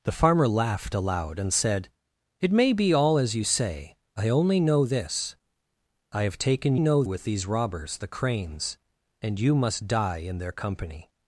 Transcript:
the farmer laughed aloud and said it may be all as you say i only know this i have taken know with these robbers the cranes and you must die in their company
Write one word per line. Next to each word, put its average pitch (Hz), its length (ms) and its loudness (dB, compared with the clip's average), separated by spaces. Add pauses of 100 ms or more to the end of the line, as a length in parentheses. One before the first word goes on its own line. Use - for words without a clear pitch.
the - 80 -2
farmer 160 360 4
laughed 110 480 -2
aloud 90 420 -2
and 98 160 -2
said 101 360 0 (500)
it 185 120 0
may 247 220 4
be 196 200 2
all 151 260 4
as 117 160 0
you 110 80 -2
say 82 520 -4 (220)
i 107 120 0
only 180 300 4
know 151 260 4
this 117 500 -6 (760)
i 104 120 -2
have 104 140 -2
taken 135 400 2
know 151 260 4
with 95 220 -4
these 104 220 -2
robbers 95 520 -4
the 104 100 -10
cranes 95 720 -4 (440)
and 104 180 -4
you 139 160 2
must 113 320 -2
die 104 300 -2
in 90 220 -6
their 90 120 -6
company 87 580 -8 (180)